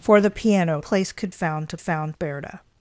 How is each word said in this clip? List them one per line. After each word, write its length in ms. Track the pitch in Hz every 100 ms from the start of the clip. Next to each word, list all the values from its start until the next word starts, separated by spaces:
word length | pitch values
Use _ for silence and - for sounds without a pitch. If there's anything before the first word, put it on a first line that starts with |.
For 180 | - 208
the 120 | 202
piano 500 | - 226 196 170 151
place 340 | - 196 190
could 200 | - 190
found 400 | - 170 156 151
to 80 |
found 400 | 170 - 160 156
Berta. 480 | 151 165 143 - 185 _ _